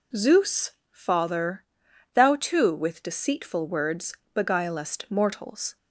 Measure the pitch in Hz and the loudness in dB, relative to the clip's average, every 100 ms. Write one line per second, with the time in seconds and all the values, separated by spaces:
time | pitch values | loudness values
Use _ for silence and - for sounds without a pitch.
0 | _ 208 226 359 392 - - _ _ _ | _ -2 4 4 4 -6 -8 _ _ _
1 | - 175 170 170 170 190 _ _ _ _ | -2 0 0 -2 -4 -6 _ _ _ _
2 | _ - 262 285 - 339 220 151 160 165 | _ 6 6 4 0 2 2 2 -4 -4
3 | 175 - - 294 - 175 156 170 151 170 | -10 -6 -4 -4 -4 -6 -2 -2 -2 -4
4 | - - _ - 196 180 175 160 151 - | -8 -14 _ -4 0 0 -2 -6 -8 -12
5 | - 202 208 - - 208 - - _ | -4 0 0 -2 -14 -10 -12 -12 _